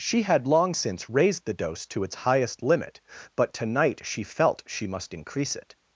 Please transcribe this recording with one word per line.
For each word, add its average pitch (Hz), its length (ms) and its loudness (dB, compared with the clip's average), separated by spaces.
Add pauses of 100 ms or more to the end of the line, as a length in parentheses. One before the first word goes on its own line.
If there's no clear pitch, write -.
She 226 200 2
had 156 240 2
long 165 260 4
since 104 400 -4
raised 156 360 2
the 107 100 -2
dose 82 320 -6
to 101 160 -4
its 92 140 -6
highest 127 440 0
limit, 139 400 0 (340)
but 123 160 2
tonight 123 540 0
she - 180 -6
felt - 440 0
she - 180 -8
must 92 260 -6
increase 135 440 -6
it. - 200 -16 (200)